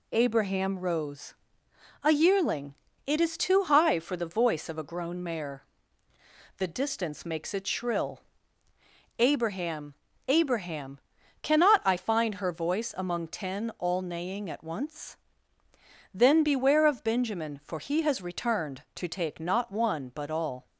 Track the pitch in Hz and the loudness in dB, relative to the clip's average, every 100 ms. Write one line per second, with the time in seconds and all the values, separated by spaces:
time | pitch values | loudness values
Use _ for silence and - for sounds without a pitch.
0 | _ 220 247 226 202 190 190 190 180 170 | _ 0 2 2 0 0 -2 -2 -2 -2
1 | 147 143 - - _ _ _ _ - _ | -2 -8 -16 -20 _ _ _ _ -20 _
2 | 294 294 330 392 277 151 143 - _ _ | 2 4 6 4 2 -2 -6 -16 _ _
3 | - 302 339 - - 381 370 294 330 170 | -4 0 0 0 2 2 6 4 4 2
4 | - 175 165 214 240 160 - 156 156 170 | -2 -4 -2 2 2 2 -4 -8 -6 -6
5 | 170 180 175 165 143 135 _ _ _ _ | -6 -6 -4 -4 -6 -8 _ _ _ _
6 | _ _ _ - - _ 180 165 277 - | _ _ _ -20 -20 _ -6 -2 -4 -2
7 | 165 143 170 160 - 196 196 - 240 214 | -6 -4 -6 -6 -4 -6 -4 -4 -2 0
8 | 143 135 _ _ _ _ _ _ _ _ | -2 -6 _ _ _ _ _ _ _ _
9 | _ - 240 285 226 190 170 156 147 - | _ 2 2 4 0 -2 -4 -4 -8 -16
10 | _ _ - 311 285 226 175 156 135 139 | _ _ 0 2 2 0 -2 -6 -8 -12
11 | _ _ _ _ - 302 370 440 196 180 | _ _ _ _ 0 4 6 6 4 0
12 | - 220 226 190 185 165 165 196 226 - | 2 2 0 0 -4 0 -2 0 -4 -6
13 | 185 170 165 - 190 196 226 - 175 180 | -4 -2 -4 -8 -6 -4 -6 -4 -2 -2
14 | 180 170 180 196 202 147 160 170 294 - | -2 -6 -6 -6 -6 -8 -8 -6 -6 -8
15 | - - _ _ _ _ _ _ _ - | -18 -20 _ _ _ _ _ _ _ -20
16 | _ 185 247 320 302 277 262 302 302 254 | _ 4 6 6 4 2 4 4 4 2
17 | 226 240 233 190 156 139 - 156 - 294 | 0 0 0 -2 -6 -8 -8 -8 -2 0
18 | 302 254 175 - 233 214 151 131 - - | 0 -2 -6 -4 -2 -2 -2 -8 -14 -8
19 | 170 196 165 - 165 214 - 202 233 156 | -6 -4 -6 -4 0 0 0 -2 0 0
20 | 127 151 147 160 160 127 _ | -6 -8 -4 -2 -2 -6 _